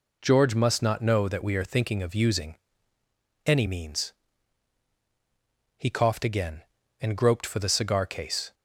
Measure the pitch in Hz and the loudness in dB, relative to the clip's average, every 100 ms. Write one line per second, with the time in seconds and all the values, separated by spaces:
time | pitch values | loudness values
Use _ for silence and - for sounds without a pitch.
0 | _ _ - 131 139 113 117 - 110 107 | _ _ 2 4 4 2 2 2 0 0
1 | 113 113 98 98 104 98 92 123 117 104 | 2 2 2 -2 -2 -2 0 -2 -2 -4
2 | 90 104 117 95 78 78 _ _ _ _ | -4 0 0 0 -6 -16 _ _ _ _
3 | _ _ _ _ - 147 104 90 80 78 | _ _ _ _ 0 2 2 -4 -6 -8
4 | - _ _ _ _ _ _ _ _ _ | -10 _ _ _ _ _ _ _ _ _
5 | _ _ _ _ _ _ _ _ 127 - | _ _ _ _ _ _ _ _ -4 2
6 | 117 - 117 104 85 78 _ _ _ _ | 2 2 -2 -2 -4 -10 _ _ _ _
7 | 110 101 120 117 - 104 95 - 107 101 | -4 2 2 2 -2 -4 -2 -2 0 0
8 | 92 - 80 - - _ | -2 -8 -8 -8 -10 _